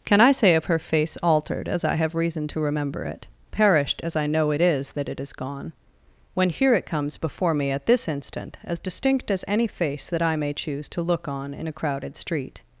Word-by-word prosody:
Can 205 - +5
I 240 +5 +10
say 205 -11 +6
of 160 - +1
her 165 -2 +2
face 155 0 0
altered 155 -3 +1
as 175 - -1
I - - +2
have 160 0 0
reason 165 -2 -1
to 155 - -5
remember 145 0 -2
it, - - -8 0.2
perished 190 -10 +3
as 165 0 -3
I 150 -1 +1
know 155 0 +2
it 150 +2 0
is 145 -6 +2
that 145 -1 -4
it - - -7
is 140 +1 -7
gone, 130 -10 -8 0.6
when 185 0 +3
here 265 +9 +3
it 205 - +2
comes 150 -2 -3
before 165 +2 -1
me 140 -2 0
at 135 +1 -3
this 240 -2 +4
instant, 140 -3 -6
as 170 0 -4
distinct 260 +8 0
as 195 -2 0
any 220 +4 +2
face 145 -8 -2
that 170 -1 -2
I 165 -1 +2
may 145 -1 -2
choose 145 0 -5
to 175 - -4
look 170 -1 -1
on 140 0 -5
in 160 - -7
a 160 - -5
crowded 145 - -4
street? - - -5
160 Hz, 230 wpm, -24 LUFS, 145-175 Hz, 0.6 s, I